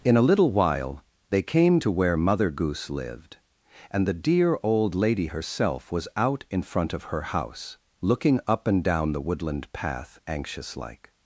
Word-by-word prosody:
In 120 -1 +6
a - - +6
little 185 - +6
while 70 -9 0 0.3
they 100 -1 +2
came 170 +1 +5
to 110 - 0
where 90 -1 +2
Mother 95 +4 +2
Goose 75 0 -4
lived, 65 -4 -9 0.5
and 100 -1 0
the 100 - +1
dear 165 - +3
old 110 -3 +2
lady 100 -2 +1
herself 80 -5 -3
was 85 -1 -3
out 130 +5 0
in 95 -2 -2
front - - -3
of - - -6
her - - -6
house, - - -5 0.2
looking 130 +2 +3
up 110 +1 +1
and 100 -5 +3
down 80 -3 0
the 70 0 -5
woodland 80 -5 -5
path, 60 - -7
anxious 75 -4 -7
like. - - -13
95 Hz, 175 wpm, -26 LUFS, 80-115 Hz, 0.5 s, In